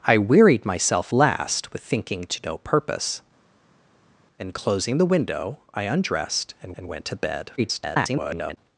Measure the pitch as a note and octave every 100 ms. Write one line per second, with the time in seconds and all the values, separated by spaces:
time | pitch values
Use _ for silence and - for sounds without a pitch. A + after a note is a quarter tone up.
0 | - A2+ G2+ D#3+ A3 A2+ G#2 F2+ - F2
1 | - A#2+ C#3+ - - - - - - A#2+
2 | - F#2 F2+ - - D#2+ - D3 - -
3 | - - _ _ _ _ _ _ _ _
4 | _ _ _ _ F#2+ - - G2 - C#3
5 | F3+ F3+ A#2 D2+ F2 C#3+ _ - G2+ D#3
6 | F#3 E2 D#2+ - - - F#2+ F2+ F#2 D#2
7 | - G2+ D#2 D2 - - A2 - D2+ E2
8 | A#2+ C#3 - E2+ D#2 - _